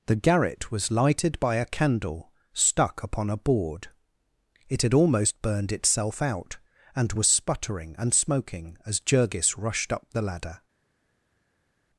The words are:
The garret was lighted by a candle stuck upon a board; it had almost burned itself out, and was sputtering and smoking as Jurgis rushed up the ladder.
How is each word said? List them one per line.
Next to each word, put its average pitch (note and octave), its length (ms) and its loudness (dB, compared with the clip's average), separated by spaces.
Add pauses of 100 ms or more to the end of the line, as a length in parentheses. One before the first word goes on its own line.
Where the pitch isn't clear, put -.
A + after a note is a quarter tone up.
The A2+ 80 4
garret D3+ 560 0
was G#2+ 200 -4
lighted C#3+ 480 2
by A#2+ 160 0
a A#2+ 100 0
candle G#2 680 -2 (220)
stuck - 500 2
upon G#2 260 -2
a G#2+ 80 -2
board; F#2+ 520 -2 (760)
it C3 140 -2
had A#2 120 4
almost C3 480 4
burned G2+ 300 -2
itself G#2+ 500 -2
out, B2 360 -4 (380)
and A#2 180 0
was A2 160 2
sputtering - 720 -2
and A#2 160 0
smoking F2 720 -2
as G#2+ 140 -4
Jurgis A2+ 580 2
rushed A2 340 -4
up - 200 -6
the A2+ 100 -2
ladder. F2 400 -8 (1400)